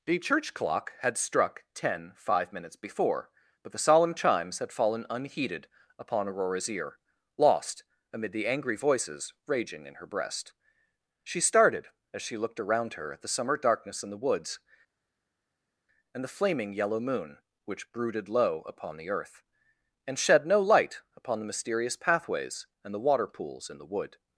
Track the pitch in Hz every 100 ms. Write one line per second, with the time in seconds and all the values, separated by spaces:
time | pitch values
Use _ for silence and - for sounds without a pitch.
0 | - 175 - 302 302 - 90 87 - -
1 | 123 117 - 139 90 - _ - 143 87
2 | 85 - - 92 87 92 82 - 101 -
3 | 151 69 - _ _ _ - - - 156
4 | 170 165 170 92 87 - 120 - 110 113
5 | 113 117 135 - 123 82 - _ _ -
6 | - 110 98 95 92 92 92 104 71 -
7 | _ _ _ - 143 82 - - _ _
8 | _ 113 107 107 104 139 131 107 143 127
9 | - 73 - _ - 135 107 78 71 71
10 | 85 98 65 - - _ _ _ _ _
11 | _ _ - 180 - 226 208 104 - _
12 | _ 101 - 113 113 - 98 113 117 -
13 | 76 71 - - 123 147 123 110 101 -
14 | 101 104 131 95 80 - _ _ _ _
15 | _ _ _ _ _ _ _ _ _ _
16 | _ 123 131 - 202 151 104 101 104 110
17 | 123 120 78 69 _ _ - 95 - 117
18 | 120 110 98 117 107 80 - - 92 78
19 | 82 95 - - _ _ _ _ _ _
20 | - 135 - 156 151 202 196 190 82 -
21 | _ - - 110 107 - 120 113 120 -
22 | - 170 - 82 65 - - _ 104 104
23 | 135 135 101 - 80 65 - 71 73 98
24 | 73 - _